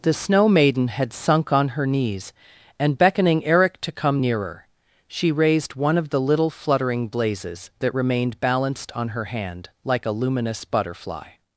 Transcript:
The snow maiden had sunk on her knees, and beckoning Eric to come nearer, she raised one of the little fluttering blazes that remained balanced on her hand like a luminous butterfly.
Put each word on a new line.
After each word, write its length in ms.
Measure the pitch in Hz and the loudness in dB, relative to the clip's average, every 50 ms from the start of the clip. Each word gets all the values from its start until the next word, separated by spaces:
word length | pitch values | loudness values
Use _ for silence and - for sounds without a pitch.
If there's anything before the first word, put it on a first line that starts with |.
| - | 0
The 100 | 165 147 | 0 -2
snow 360 | - - - 196 196 208 220 | 0 0 2 4 4 6 6
maiden 380 | 202 170 143 143 120 131 127 | 6 6 6 4 4 2 -2
had 260 | 123 107 127 135 117 - | -2 -2 -4 -4 -4 -6
sunk 400 | - - - 156 160 151 - 147 | -4 0 2 2 2 2 2 2
on 160 | 139 139 135 | 2 2 0
her 160 | 120 151 139 | -2 -4 -2
knees, 480 | 135 135 135 131 113 101 95 - - _ _ _ - - - _ _ _ - | -2 0 0 -2 -2 -4 -6 -10 -14 _ _ _ -20 -20 -20 _ _ _ -2
and 180 | 147 151 139 | 0 0 2
beckoning 480 | - 175 190 190 - 185 175 160 160 - | 4 4 4 4 4 2 2 2 2 2
Eric 340 | 151 165 180 185 175 - _ | 2 4 4 4 2 0 _
to 100 | - - | -10 -10
come 300 | - - - 147 139 139 | -8 -2 -2 0 0 2
nearer, 480 | 127 123 117 107 98 87 82 - _ _ _ _ _ _ _ _ _ _ | 0 0 0 -2 -4 -8 -10 -14 _ _ _ _ _ _ _ _ _ _
she 220 | - - 180 165 | -6 -2 0 0
raised 440 | 151 147 160 156 160 160 - - - | 2 4 4 4 4 2 0 -4 -6
one 220 | 127 143 147 160 | -2 0 0 0
of 140 | 175 160 143 | 0 0 0
the 100 | - 135 | -2 -2
little 300 | 131 135 151 151 160 160 | 2 2 2 2 2 -2
fluttering 580 | - - - 156 139 131 131 127 120 120 120 107 | -2 -4 0 0 0 2 2 0 -2 -2 -4 -4
blazes 640 | - 120 117 110 104 98 - 90 87 90 - - _ _ | -2 -2 0 0 -2 -4 -6 -10 -10 -12 -16 -20 _ _
that 140 | 131 123 127 | -4 -2 0
remained 460 | 135 127 127 127 123 123 123 113 _ | 0 0 0 0 0 0 -2 -4 _
balanced 520 | - 127 127 131 135 135 135 - - - | -2 0 0 0 0 -2 -4 -8 -12 -12
on 180 | - 120 117 113 | -8 -6 -6 -6
her 140 | 107 120 107 | -6 -6 -8
hand 460 | 92 113 113 101 92 87 90 90 - _ _ _ | -6 -6 -6 -6 -8 -8 -12 -16 -18 _ _ _
like 220 | 131 127 120 - | -4 -4 -2 -2
a 60 | 113 | -4
luminous 540 | 107 110 127 131 131 127 117 113 110 - - | -4 -2 -2 -2 0 -2 -2 -4 -6 -8 -8
butterfly. 720 | _ - 110 98 87 85 - - 95 85 73 - - - _ _ _ _ | _ -2 -2 -2 -2 -8 -10 -10 -10 -10 -10 -12 -16 -20 _ _ _ _